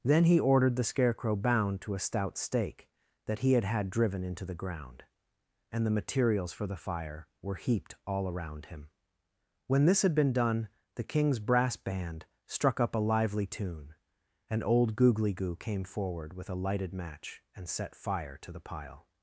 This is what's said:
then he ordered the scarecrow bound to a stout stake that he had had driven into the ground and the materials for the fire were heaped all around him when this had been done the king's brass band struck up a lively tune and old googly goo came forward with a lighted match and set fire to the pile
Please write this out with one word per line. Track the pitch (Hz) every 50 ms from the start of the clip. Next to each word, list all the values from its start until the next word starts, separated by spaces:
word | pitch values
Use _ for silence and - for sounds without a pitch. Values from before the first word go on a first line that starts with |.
| -
then | 123 147 165 170
he | 165 175 160
ordered | 107 135 135 131 127 131 123
the | 123 120
scarecrow | - - - 127 120 113 - - 113 107
bound | 101 98 123 123 113 104 101 98 92
to | - 110 98
a | 92
stout | - - - 107 98 92 -
stake | - - - - 120 104 82 - - - _ _ _ _ _ _ _ _
that | - 110 -
he | 123 131 131
had | 120 101
had | 95 113 110 98 95
driven | 98 113 117 104 95 92 92
into | 92 90 - 95
the | 87 87
ground | 82 95 92 85 78 71 64 60 - - _ _ _ _ _ _ _ _ _ _ _ _ _
and | - 113 113
the | 110
materials | 107 104 98 - - 139 123 117 107 101 90 85
for | - - 107
the | 90 95
fire | 85 - 101 90 85 82 76 76 78 78 _ _ _
were | - 98 98
heaped | - - - 120 95 - - - _ _
all | - 98 98 95 92
around | 87 87 82 78 76 76 73
him | - 80 76 73 - _ _ _ _ _ _ _ _ _ _ _ _ _ _ _
when | - 131 139 143
this | 160 196 190
had | - 185 151
been | 151 147 139
done | 120 123 120 117 113 113 110 - _ _ _ _ _
the | -
king's | 113 - - 151 151 147 135 110
brass | 104 113 123 123 127 127 -
band | - _ 104 95 92 90 82 82 80 - _ _ _ _
struck | - - - - 135 120 -
up | 123 113 -
a | 113 107
lively | 107 110 110 113 107 101 107 101
tune | - - - 107 90 85 78 71 73 - _ _ _ _ _ _ _ _ _ _ _
and | 110 113
old | 85 101 117 120 123 113 107
googly | - 123 123 113 107 107 104 95
goo | - 98 90 85
came | - - 117 104 95 95
forward | - - 107 98 92 87 85 78 78
with | 87 90 90 -
a | 92
lighted | 92 92 95 101 95 95 85
match | 87 92 87 82 76 73 - - - - _ _ _
and | 104 90 82
set | - - 101 - -
fire | - - 107 98 87 78 71 67 -
to | - -
the | 80 82
pile | _ - 90 78 73 65 67 69 _ _ _ _